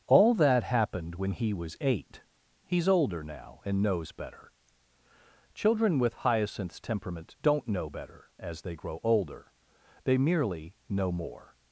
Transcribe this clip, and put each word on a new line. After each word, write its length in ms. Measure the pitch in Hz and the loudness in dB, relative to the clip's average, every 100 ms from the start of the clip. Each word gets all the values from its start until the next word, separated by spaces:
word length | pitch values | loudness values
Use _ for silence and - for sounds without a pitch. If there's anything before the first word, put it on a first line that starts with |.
| - | 6
"All 260 | 143 220 | 6 6
that 300 | 220 147 127 | 4 4 4
happened 520 | 107 123 110 95 82 | 2 0 0 -2 -6
when 200 | 85 98 | -4 -4
he 200 | 87 113 | 0 -2
was 240 | 98 85 - | -2 -6 -2
eight; 420 | 139 113 - - _ _ _ _ | -2 -2 -4 -20 _ _ _ _
he's 240 | _ 175 170 | _ 0 2
older 360 | 185 131 85 | 2 2 -2
now 380 | 76 71 58 - 101 | -6 -10 -14 -10 -2
and 160 | 98 | 0
knows 300 | 104 90 80 | 2 0 -4
better." 400 | - 69 - - _ _ _ _ _ _ _ _ _ _ - | -10 -12 -12 -20 _ _ _ _ _ _ _ _ _ _ 0
"Children 420 | 208 220 220 147 | 0 2 2 4
with 240 | 120 - | 2 0
Hyacinth's 580 | 131 113 104 - 92 - | 0 2 0 -2 -8 -8
temperament 560 | - 107 95 85 80 - | -6 -4 -4 -8 -12 0
don't 240 | 151 147 120 | 2 2 0
know 240 | 95 78 | -2 -2
better 400 | 78 69 - - - | -8 -12 -16 -20 -12
as 240 | 90 85 | -10 -8
they 140 | 92 82 | -8 -6
grow 240 | 85 80 | -8 -4
older; 500 | 113 110 80 65 - _ _ _ _ - | 2 2 0 -10 -18 _ _ _ _ -8
they 120 | - 131 | 0 2
merely 640 | 139 175 117 85 82 _ _ | 2 2 0 -4 -8 _ _
know 220 | 98 95 | 0 0
more." 460 | 87 76 57 - _ _ | -2 -6 -10 -20 _ _